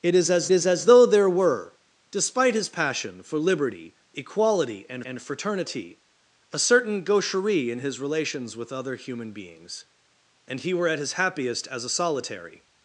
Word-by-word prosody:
It 175 +1 +2
is 180 -1 +4
as 175 0 +2
is 185 -1 +4
as 180 -1 +1
though 245 +2 +10
there 205 -4 +5
were, 185 +1 0 0.4
despite 255 -1 +1
his 215 -4 -1
passion 95 - -4
for 155 - -6
liberty, 150 - -2 0.2
equality, 185 - -1
and 125 0 -11
and 130 -1 -11
fraternity, 175 +5 -7 0.5
a - - -7
certain 225 -5 +3
gaucherie 195 - 0
in 120 - -7
his 135 -1 -7
relations 140 -6 -5
with 120 +3 -11
other 130 -1 -7
human 120 -4 -11
beings, 90 -4 -15 0.6
and 130 +1 -7
he 180 +7 -4
were 175 -1 0
at 160 -1 -1
his 140 -3 -4
happiest 175 -10 -3
as 120 - -8
a - - -10
solitary. 170 0 -4
160 Hz, 170 wpm, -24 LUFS, 125-185 Hz, 0.6 s, though